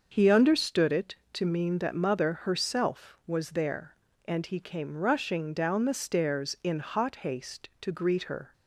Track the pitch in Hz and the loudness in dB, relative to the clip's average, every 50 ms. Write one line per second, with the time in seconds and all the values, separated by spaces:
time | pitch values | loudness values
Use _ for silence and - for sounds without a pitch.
0 | _ _ - 220 202 196 202 220 254 302 320 - - - _ 185 165 147 147 165 | _ _ 2 4 6 8 8 8 8 8 6 4 0 0 _ 2 4 4 2 0
1 | 208 - - _ _ _ - - 196 175 170 170 175 175 175 180 180 - - 170 | -2 -4 -14 _ _ _ -6 -2 0 0 0 0 0 0 0 0 -2 -2 -2 0
2 | 175 196 208 180 208 156 165 - - 196 180 - - - - 247 240 - 131 - | 2 2 2 2 2 0 0 -2 -2 -2 -2 -2 -2 -2 0 0 0 0 -2 -4
3 | - - - _ _ - 165 165 160 - 160 170 156 147 - - 165 - _ _ | -16 -20 -20 _ _ -4 -4 -4 -4 -2 -4 -2 -2 -2 -4 -6 -10 -16 _ _
4 | _ _ _ _ _ - 170 165 170 - 185 175 _ - - 170 139 143 147 151 | _ _ _ _ _ -4 -4 -4 -2 -4 -8 -8 _ -8 -8 -8 -8 -6 -6 -2
5 | 175 226 294 285 - - 190 165 156 156 156 170 165 165 185 214 233 269 269 - | 0 0 0 0 -2 -4 -4 -4 -4 -4 -4 -2 -2 0 0 0 0 0 -2 -4
6 | - - - 175 160 147 143 139 139 143 - _ - 175 165 151 147 - - 208 | -4 0 0 0 2 2 0 -2 -4 -6 -10 _ -4 -2 -2 -2 -4 -4 -2 -2
7 | 233 269 - - - 160 131 127 - - - - - - _ _ - 196 170 - | -2 -2 -4 -6 -6 -6 -6 -6 -8 -14 -18 -18 -20 -20 _ _ -8 -8 -6 -2
8 | 175 180 180 180 - - 147 - 143 - _ _ _ | 0 0 0 0 -2 -6 -8 -8 -10 -14 _ _ _